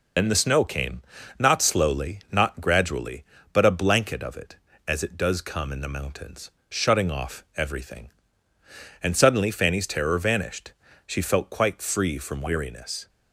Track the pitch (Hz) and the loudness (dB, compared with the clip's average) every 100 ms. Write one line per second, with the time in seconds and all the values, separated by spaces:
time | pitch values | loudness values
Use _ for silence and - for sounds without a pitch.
0 | _ - 107 104 131 143 113 73 64 62 | _ 0 2 2 4 4 2 -2 -6 -8
1 | _ - - - 135 - - - 78 69 | _ -20 -20 0 2 4 2 4 2 2
2 | 71 101 - - 110 - 87 87 87 69 | -4 -8 -4 2 2 0 2 2 2 -4
3 | 58 64 _ - _ 104 104 90 95 107 | -6 -12 _ -20 _ 4 6 4 2 2
4 | 107 - - - - - _ _ - 76 | 0 -6 -8 -10 -18 -20 _ _ -6 -4
5 | 78 - 90 90 - 82 71 67 71 69 | -4 -2 -2 -2 -4 -6 -6 -6 -6 -8
6 | 69 - - - - _ _ - - 107 | -10 -12 -16 -16 -18 _ _ -2 2 4
7 | 92 69 64 - _ - 76 69 65 60 | 2 -2 -6 -10 _ -6 -4 -4 -10 -16
8 | 57 _ _ _ _ _ _ - - - | -16 _ _ _ _ _ _ -20 -20 -4
9 | 90 87 131 120 104 - 87 95 98 - | -2 6 6 6 -2 0 0 0 -2 -2
10 | 76 87 104 113 58 - - _ _ - | 0 0 2 0 -2 -10 -18 _ _ -20
11 | - - - 95 - - 110 - - 104 | -6 -4 2 0 0 0 0 0 -4 0
12 | 92 71 - 69 76 80 67 58 - - | 0 -2 -6 -6 -2 -2 -4 -10 -10 -12
13 | - _ _ | -12 _ _